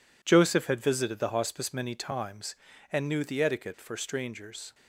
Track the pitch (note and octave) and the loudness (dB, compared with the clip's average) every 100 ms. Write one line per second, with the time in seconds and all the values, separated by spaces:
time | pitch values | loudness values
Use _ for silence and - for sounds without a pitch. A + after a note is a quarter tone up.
0 | _ _ - E3+ E3+ E3 - B2+ C#3+ B2+ | _ _ 8 8 8 2 0 0 2 2
1 | A#2+ A2 A2+ A2+ A2+ - B2+ C3 B2 A#2 | 0 -2 -2 0 -2 -6 -6 -4 -6 -6
2 | - C3+ G#2 G#2+ - - - - - D3 | -6 -6 -6 -8 -14 -14 -20 -20 -4 -4
3 | C#3+ D3+ C#3+ C3+ D#3 C3 G2+ F#2 - A2+ | -2 -2 -2 0 0 0 -6 -12 -10 -10
4 | - C3+ B2 G#2+ G#2 A2 - _ | -6 -6 -6 -10 -16 -16 -16 _